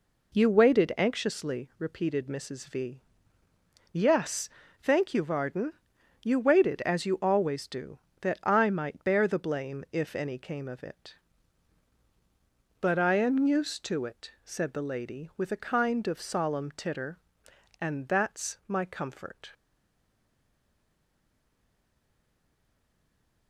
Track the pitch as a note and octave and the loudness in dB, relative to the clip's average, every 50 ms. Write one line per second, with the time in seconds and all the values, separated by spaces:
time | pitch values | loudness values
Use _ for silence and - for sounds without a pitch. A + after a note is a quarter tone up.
0 | _ _ _ _ _ _ - G3+ A3+ A3+ G3 G3+ A3+ B3+ C#4 A#3 E3+ D#3 - - | _ _ _ _ _ _ 2 4 4 6 8 8 8 8 8 6 4 4 2 0
1 | F3 A#3 - - - G#3+ - - - D3 C3 B2 C#3+ _ _ _ E3 D#3+ - - | 0 0 0 -2 -4 -4 -4 -4 -6 -6 -6 -6 -8 _ _ _ -8 -8 -4 -4
2 | F3 D#3+ C#3+ C#3+ C3 C3 C#3 C#3 - - C#3+ B2+ - - - C3+ C3 B2 B2+ C3 | -4 -2 0 -2 -4 -4 -8 -8 -8 -10 -12 -12 -12 -8 -6 -6 -6 -6 -8 -14
3 | _ _ _ _ _ _ _ _ _ _ _ _ _ _ _ _ _ _ - E3+ | _ _ _ _ _ _ _ _ _ _ _ _ _ _ _ _ _ _ -4 2
4 | G3 C4+ D#4+ B3+ D#3+ - - - - - - - - - _ _ - - C#4 F4 | 4 4 4 4 2 -4 -8 -8 -8 -10 -14 -20 -20 -20 _ _ 0 2 4 4
5 | G4 - - A3 D#3+ D3 E3 D3 C#3 C#3 - F3+ A#3 D4+ - _ _ _ _ _ | 4 2 0 -2 0 0 -2 -2 -2 -2 -2 -4 -6 -6 -8 _ _ _ _ _
6 | _ _ _ _ - A3 C4 C4 A3 C4+ D4+ F#4 F#4+ F3 - - - - F3 E3+ | _ _ _ _ -2 0 0 2 4 6 6 6 6 4 0 0 0 0 0 0
7 | - F#3+ F#3 - - F#3 G3 G3+ F#3+ D#3 C#3+ C#3+ - - - B2+ C#3+ - - - | 0 -2 -2 0 2 2 4 4 2 0 -2 -6 -8 -10 -10 -10 -10 -10 -16 -20
8 | _ _ _ _ - F#3+ F3 - - - G3 A3 A3+ G#3+ G3 E3+ D3+ D3 - - | _ _ _ _ -4 -4 -4 -2 0 2 4 4 4 4 2 0 -2 -4 -8 -2
9 | _ F#3+ F#3+ G3+ G#3+ G3 F#3+ F3 - D#3+ D3 C#3 C3+ C3+ C#3 C#3 - _ - E3 | _ 2 4 4 4 2 2 -2 0 -2 -2 -2 -4 -6 -8 -10 -10 _ -4 -4
10 | D3+ - - - D3 C#3+ B2+ C3 - - D#3 C#3+ C#3 C3 B2+ B2+ - - - _ | -4 -2 -4 -6 -4 -4 -6 -8 -8 -10 -8 -8 -8 -10 -10 -10 -12 -14 -14 _
11 | _ - - _ _ _ _ _ _ _ _ _ _ _ _ _ _ _ _ _ | _ -20 -20 _ _ _ _ _ _ _ _ _ _ _ _ _ _ _ _ _
12 | _ _ _ _ _ _ _ _ _ _ _ _ _ _ _ _ - F3+ F3 F3 | _ _ _ _ _ _ _ _ _ _ _ _ _ _ _ _ 0 0 2 2
13 | F3 F3+ F#3 G3+ A3 B3 C4+ C4+ C#4 C#4 C#4+ D4+ D4+ - - - - - F#3+ D3 | 2 4 4 4 2 2 2 2 4 4 2 2 0 -2 -8 -10 -6 -4 -4 -2
14 | B2 A#2 - _ - - - _ _ - - - E3+ C#3+ - D3 C#3+ C#3 C3 B2 | -4 -4 -8 _ -20 -20 -20 _ _ -12 -4 -4 -4 -4 -2 -6 -6 -4 -4 -6
15 | A#2+ A#2 A#2 C3+ D#3 D#3+ _ - F#3+ - G#3 - - - B3+ A#3+ A#3+ A#3 A#3+ A#3+ | -6 -8 -10 -12 -12 -12 _ -6 -4 -4 -4 -8 -4 -2 0 0 2 2 0 -2
16 | G#3+ F#3+ D#3+ - - - - F#3 E3 D#3 D3 C#3+ C#3+ C#3+ - - - F3 D3 C3+ | -2 -2 -4 -4 -8 -4 -2 0 0 0 0 -2 -4 -6 -10 -8 -6 -6 -6 -4
17 | C3 C#3+ F3 _ _ _ _ _ _ - - _ _ _ _ _ F3 D#3+ D3 C#3 | -8 -8 -10 _ _ _ _ _ _ -20 -20 _ _ _ _ _ -4 -4 -4 -4
18 | C3+ B2+ F#3 G3 G#3+ - _ - - - - _ _ - G3 F#3+ F#3 F3+ - - | -2 0 2 2 2 0 _ -10 -10 -10 -10 _ _ -4 -4 -4 -4 -4 -6 -8
19 | D#3+ G3 - - - - - _ - - - _ _ _ _ _ _ _ _ _ | -8 -8 -8 -12 -14 -14 -14 _ -20 -20 -20 _ _ _ _ _ _ _ _ _
20 | _ _ _ _ _ _ _ _ _ _ _ _ _ _ _ _ _ _ _ _ | _ _ _ _ _ _ _ _ _ _ _ _ _ _ _ _ _ _ _ _
21 | _ _ _ _ _ _ _ _ _ _ _ _ _ _ _ _ _ _ _ _ | _ _ _ _ _ _ _ _ _ _ _ _ _ _ _ _ _ _ _ _
22 | _ _ _ _ _ _ _ _ _ _ _ _ _ _ _ _ _ _ _ _ | _ _ _ _ _ _ _ _ _ _ _ _ _ _ _ _ _ _ _ _
23 | _ _ _ _ _ _ _ _ _ | _ _ _ _ _ _ _ _ _